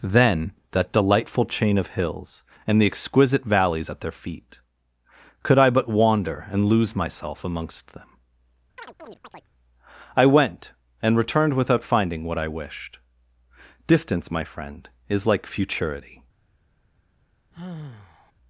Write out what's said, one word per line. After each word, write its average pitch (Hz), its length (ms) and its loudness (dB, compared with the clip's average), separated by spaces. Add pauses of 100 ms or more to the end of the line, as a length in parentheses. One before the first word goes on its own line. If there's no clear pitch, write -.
Then, 98 520 0 (180)
that 92 220 -2
delightful 107 520 0
chain 107 320 0
of 92 120 -2
hills, 85 540 -8 (220)
and 107 160 4
the 107 40 6
exquisite 131 600 2
valleys 92 460 0
at - 100 -12
their 80 120 -8
feet! - 480 -14 (840)
Could 131 140 4
I 135 120 6
but 123 200 0
wander 104 600 2
and 98 160 0
lose 110 300 2
myself 78 480 -6
amongst 85 500 -10
them! - 140 -20 (2000)
I 127 80 6
went, 135 480 4 (280)
and 110 160 2
returned 147 380 0
without 127 280 0
finding 85 420 -2
what 82 140 -4
I 78 80 -4
wished. 78 520 -12 (880)
Distance, 101 440 0
my 82 140 -4
friend, 71 440 -14 (200)
is 101 180 0
like 104 200 2
futurity. - 760 -6 (2250)